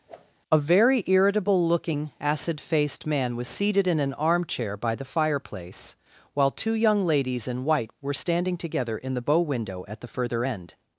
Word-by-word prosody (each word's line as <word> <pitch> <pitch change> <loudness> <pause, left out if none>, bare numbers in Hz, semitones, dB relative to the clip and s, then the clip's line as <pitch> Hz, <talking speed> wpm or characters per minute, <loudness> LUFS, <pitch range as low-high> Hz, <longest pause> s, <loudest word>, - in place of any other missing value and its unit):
A 155 - +6
very 205 - +4
irritable 190 -1 +4
looking, 160 -3 -1
acid 150 +2 -2
faced 150 -3 -1
man 130 -6 0
was 120 +1 -4
seated 200 +6 0
in 170 -4 +2
an 135 -1 0
armchair 155 -10 0
by 115 +2 -2
the 135 - -7
fireplace, 140 - -3 0.4
while 140 -1 +3
two 225 +10 -2
young 215 -3 +3
ladies 130 -6 0
in 125 0 -4
white 145 -7 +1
were 140 0 -3
standing 175 +4 0
together 125 -10 -3
in 130 0 -5
the 125 - -2
bow 150 +6 +3
window 115 - -3
at 105 +3 -10
the 120 - -10
further 120 -1 -2
end. 105 -10 -5
150 Hz, 175 wpm, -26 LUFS, 125-175 Hz, 0.4 s, A